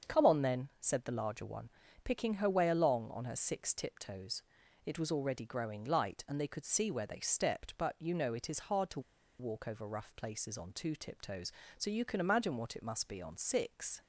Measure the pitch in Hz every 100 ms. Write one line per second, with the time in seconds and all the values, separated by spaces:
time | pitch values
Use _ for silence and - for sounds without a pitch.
0 | - 320 269 156 135 127 135 _ - 131
1 | - 117 107 104 104 107 113 - - -
2 | - 240 226 202 208 185 170 165 160 120
3 | 113 - 123 117 - - - - - -
4 | - 95 95 - _ _ - _ - 151
5 | 160 151 135 127 113 123 113 104 117 160
6 | 101 - - 143 147 - - - 220 127
7 | 104 - - - 165 - - - 165 -
8 | 160 175 131 117 - 151 - 196 190 143
9 | - _ _ - 123 107 - 107 104 107
10 | - - 113 107 - - 87 - 165 151
11 | - - - 95 87 - - - 208 214
12 | 240 202 175 226 208 123 113 - 113 113
13 | - 98 82 80 - 247 - - - -